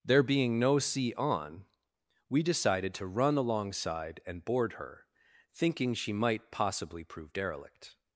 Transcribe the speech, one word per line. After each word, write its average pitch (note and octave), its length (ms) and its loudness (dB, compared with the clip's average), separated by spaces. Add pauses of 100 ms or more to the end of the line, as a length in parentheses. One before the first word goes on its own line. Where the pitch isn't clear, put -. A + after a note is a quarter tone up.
There C3+ 200 6
being B2+ 340 2
no C3+ 220 4
sea C3 340 -2
on, F2 520 -2 (640)
we C#3 140 2
decided F#2+ 540 0
to G2 100 -6
run B2+ 320 2
alongside G2 880 -2
and F2 180 -8
board A#2 300 0
her, C#2 320 -14 (480)
thinking C3+ 400 0
she - 180 -4
might A2 380 0
possibly E2+ 540 -2
prove D#2+ 300 -14
derelict. E2+ 640 -6 (180)